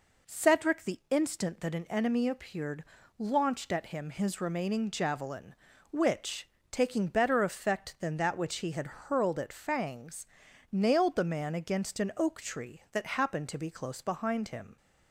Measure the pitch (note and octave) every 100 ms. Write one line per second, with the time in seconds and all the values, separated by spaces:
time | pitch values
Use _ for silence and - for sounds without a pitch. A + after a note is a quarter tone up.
0 | _ _ - - D#4+ D#4+ D#4+ D#4+ - -
1 | _ C#4+ D#4 - F3 E3+ E3+ E3 E3+ G#3+
2 | A#3 A#3+ B3 B3+ - F3 D3 D3 - -
3 | - - G#3+ C#4 C#4 B3 - E3+ - D#3
4 | D3+ C#3+ G3 - F3 E3+ F#3 A3 A3 -
5 | D#3+ C#3+ C#3 C3 - - - - _ D4
6 | D#4+ D#3 - - - _ _ - B3 A#3+
7 | F#3 A3 B3 B3+ G3 - - G3 - -
8 | E3 D#3 E3+ F3+ E3 - F3 D#3 C#3+ -
9 | - C#4 G3 D3+ B2 - - D4+ D#3 B2
10 | C#3 - - - - - _ F#3+ G#3+ D4+
11 | F4+ B3 E3+ D#3 D3 E3+ E3 F#3+ G3 -
12 | G3+ - D#4+ - - - A#2+ - _ G#3+
13 | - - C4+ D3+ D3 D3 D#3+ - B2+ B2+
14 | - F3 A3+ A3+ G#3+ A#2+ G2+ G2 _ _
15 | _